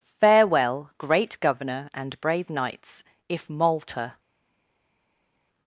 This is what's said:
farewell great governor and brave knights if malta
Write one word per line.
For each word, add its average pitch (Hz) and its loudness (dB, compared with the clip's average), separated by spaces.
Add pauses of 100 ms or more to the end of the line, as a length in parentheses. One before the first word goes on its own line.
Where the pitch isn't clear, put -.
(180)
farewell 156 4
great 160 0
governor 135 -4
and 135 -10
brave 170 -2
knights - -8 (240)
if - -10
malta 151 -4 (1500)